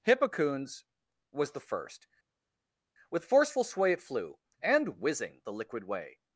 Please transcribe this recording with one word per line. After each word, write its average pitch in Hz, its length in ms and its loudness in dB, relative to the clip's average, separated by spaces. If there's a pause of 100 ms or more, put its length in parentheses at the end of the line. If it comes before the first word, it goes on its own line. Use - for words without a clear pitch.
Hippocoon's 147 800 0 (460)
was 147 200 -2
the - 80 -10
first: - 480 -8 (1040)
with 165 140 -2
forceful 269 400 4
sway 190 280 2
It 175 100 0
flew, 92 380 -6 (200)
and, 254 400 0
whizzing, 104 460 -2
the 107 60 -8
liquid 107 340 -8
way. 92 340 -6 (160)